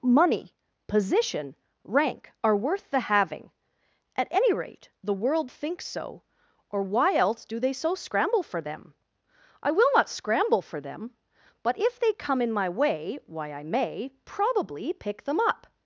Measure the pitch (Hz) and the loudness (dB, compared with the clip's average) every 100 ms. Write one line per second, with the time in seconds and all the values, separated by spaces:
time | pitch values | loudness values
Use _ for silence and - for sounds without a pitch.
0 | 254 247 339 202 - _ _ _ - 208 | 6 6 6 2 -4 _ _ _ 0 0
1 | 190 220 233 156 143 - _ _ - 240 | 2 0 0 -4 -8 -14 _ _ -2 0
2 | 302 - - _ 220 208 240 349 _ 269 | 0 -4 -16 _ 2 2 0 -4 _ -2
3 | 202 208 175 147 - _ _ _ _ _ | 2 2 2 -4 -14 _ _ _ _ _
4 | _ - 254 381 480 220 - - - _ | _ -6 0 2 2 0 -4 -12 -20 _
5 | 190 196 233 320 254 - 302 349 - 170 | -6 -2 0 0 -2 -8 -8 -8 -8 -8
6 | 120 180 _ _ _ _ _ 202 190 214 | -10 -12 _ _ _ _ _ -4 0 2
7 | 320 320 190 226 - 226 254 262 320 370 | 2 4 2 0 -6 -2 -2 0 -2 -4
8 | - 196 294 440 - 170 151 156 - _ | -4 -2 0 0 -2 -6 -6 -12 -16 _
9 | _ _ _ _ _ _ - 320 523 440 | _ _ _ _ _ _ -2 4 4 4
10 | 214 - - 233 427 214 - 156 139 135 | 2 -4 -2 0 2 0 0 -10 -10 -12
11 | 226 _ _ _ _ _ 226 247 453 - | -14 _ _ _ _ _ -4 0 -2 2
12 | 453 427 - 262 240 214 185 185 285 160 | 0 0 -2 0 0 0 -2 0 0 0
13 | 165 285 _ 160 151 147 151 226 190 156 | -4 -8 _ -8 -8 -8 -4 -2 -2 -4
14 | 262 _ - - 427 466 190 147 240 - | -10 _ -12 -2 0 2 -2 -6 -6 -6
15 | 208 208 - 320 466 - - _ | -6 -6 -2 0 0 -2 -12 _